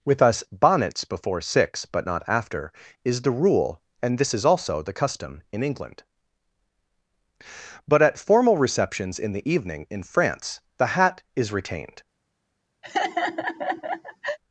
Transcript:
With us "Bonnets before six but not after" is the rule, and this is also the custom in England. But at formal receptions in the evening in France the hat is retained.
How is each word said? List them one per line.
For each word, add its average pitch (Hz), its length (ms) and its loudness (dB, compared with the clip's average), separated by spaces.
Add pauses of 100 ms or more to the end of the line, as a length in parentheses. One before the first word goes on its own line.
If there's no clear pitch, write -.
With 139 160 2
us 120 320 6
"Bonnets 131 540 2
before 92 360 -4
six - 440 0
but - 220 -4
not 87 180 -4
after" 95 480 -4 (320)
is 123 160 -2
the 139 80 0
rule, 120 540 2 (180)
and 123 160 0
this 135 160 0
is 107 100 -4
also 139 380 0
the 90 160 -10
custom 78 540 -6
in 104 100 -6
England. 127 400 -6 (1900)
But 147 140 6
at 151 160 4
formal 233 400 4
receptions 101 600 0
in 104 140 -4
the 98 140 -6
evening 92 440 -2
in 101 100 -8
France - 600 -2 (160)
the 127 200 0
hat 180 240 2 (140)
is 113 160 -2
retained. 92 500 -8 (2500)